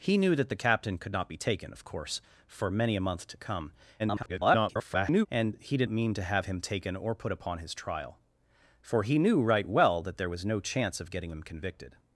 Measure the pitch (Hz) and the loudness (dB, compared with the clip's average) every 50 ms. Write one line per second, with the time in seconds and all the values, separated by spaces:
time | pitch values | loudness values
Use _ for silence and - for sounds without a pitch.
0 | - - 196 202 190 185 170 139 131 - 110 101 - 120 113 - - 110 95 90 | 2 2 4 4 6 4 4 4 2 0 -2 0 4 4 4 4 2 -2 -4 -4
1 | - 104 98 95 87 - 80 - - 123 107 87 80 - - - - - - 85 | -4 -4 -2 -2 -2 -4 -6 -4 -2 -2 -2 -2 -4 -14 -14 -14 -14 -8 -8 -8
2 | 73 - - - _ _ _ - _ _ - - 110 95 92 107 117 117 107 95 | -6 -6 -8 -8 _ _ _ -20 _ _ -6 -4 -2 0 2 2 2 2 2 2
3 | 95 95 90 87 - - - - - - 104 87 78 73 - _ - - - _ | 0 0 -2 -4 -8 -14 -16 -14 -8 -6 -6 -6 -6 -10 -14 _ -20 -20 -6 _
4 | 110 107 104 101 101 - 90 92 - - - 113 107 101 - - - - - 90 | -2 -2 0 -2 -4 -6 -4 2 4 6 6 6 4 2 -2 -4 -6 -2 0 0
5 | 98 110 160 208 220 - - 117 113 110 107 - - - 139 131 127 110 110 113 | 2 4 4 2 2 2 0 0 0 0 -2 -6 -6 -4 0 0 0 0 0 0
6 | 117 110 104 101 90 87 101 98 92 95 95 90 - - 104 95 - 98 92 92 | 0 0 0 -2 -2 0 0 0 0 0 -4 -4 -4 -4 -4 -4 -2 -4 -6 -4
7 | - 110 113 - - 107 92 - - 92 87 82 82 - - - - 101 85 78 | -4 -4 -6 -4 -4 -6 -6 -4 -4 -6 -6 -6 -8 -10 -12 -10 -6 -6 -6 -6
8 | 69 62 - _ _ _ _ _ _ _ _ _ _ _ _ _ _ - - 113 | -6 -10 -14 _ _ _ _ _ _ _ _ _ _ _ _ _ _ 0 0 0
9 | 98 113 147 151 165 220 233 156 117 110 110 104 92 80 101 156 175 110 87 85 | 2 4 2 4 4 6 4 4 4 4 4 4 2 2 4 6 6 6 4 2
10 | 82 92 85 - 92 90 87 87 92 104 110 104 - - - 127 120 95 - - | -2 -6 -4 -4 -4 -2 -2 -2 -2 -2 -2 -2 -2 -2 -2 -2 -2 -2 -4 -8
11 | 87 - - 90 85 82 82 78 78 - 85 78 73 92 - - 73 64 - _ | -10 -6 -6 -8 -6 -6 -10 -10 -10 -12 -12 -8 -8 -8 -8 -10 -18 -18 -18 _
12 | _ _ _ | _ _ _